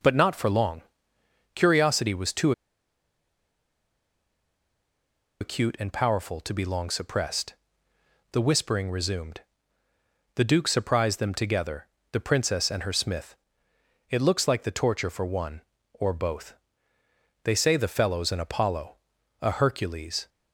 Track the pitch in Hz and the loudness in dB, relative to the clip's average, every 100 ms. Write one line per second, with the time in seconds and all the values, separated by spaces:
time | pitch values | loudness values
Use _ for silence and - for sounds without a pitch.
0 | 143 131 185 - 107 101 104 82 _ _ | 4 6 2 2 0 2 0 -4 _ _
1 | _ _ _ _ _ - 175 156 151 - | _ _ _ _ _ 2 4 6 4 2
2 | 110 92 92 - 160 123 _ _ _ _ | -2 -2 -4 0 0 0 _ _ _ _
3 | _ _ _ _ _ _ _ _ _ _ | _ _ _ _ _ _ _ _ _ _
4 | _ _ _ _ _ _ _ _ _ _ | _ _ _ _ _ _ _ _ _ _
5 | _ _ _ _ - - 117 - 101 - | _ _ _ _ -8 -2 -2 -2 -6 0
6 | 123 104 - 82 - 98 92 90 87 - | 0 0 -2 -10 -6 -4 -2 -4 -4 -6
7 | 90 101 78 - - _ _ _ _ _ | -4 -4 -2 -6 -8 _ _ _ _ _
8 | _ _ _ 123 120 147 - 104 95 92 | _ _ _ -2 2 0 0 -2 -2 -4
9 | 87 92 80 85 _ _ _ _ _ _ | -2 -4 -6 -14 _ _ _ _ _ _
10 | _ _ _ - 117 160 - - - 120 | _ _ _ -2 2 4 4 0 2 2
11 | 113 - 104 92 107 104 82 73 - _ | 2 0 -2 -2 0 0 -2 -8 -12 _
12 | _ 113 - 139 - 92 - 101 98 - | _ -6 2 0 2 -2 -2 -4 -4 -4
13 | - 85 - - _ _ _ _ _ _ | -2 -6 -8 -20 _ _ _ _ _ _
14 | _ 123 139 185 - 123 - - 127 107 | _ 2 2 2 2 0 -2 0 0 0
15 | 90 - 92 92 80 80 _ _ _ - | -4 -4 -4 -2 -4 -10 _ _ _ -4
16 | 101 82 87 76 - - _ _ _ _ | -2 0 -4 -4 -12 -20 _ _ _ _
17 | _ _ _ _ - 107 156 160 107 - | _ _ _ _ 0 2 4 2 0 2
18 | 107 87 85 87 85 - 104 85 73 - | 2 2 -2 -4 -4 0 0 0 -8 -18
19 | _ _ _ _ 110 - 139 - 92 82 | _ _ _ _ -4 2 0 2 -6 -6
20 | 78 - - _ _ | -8 -8 -10 _ _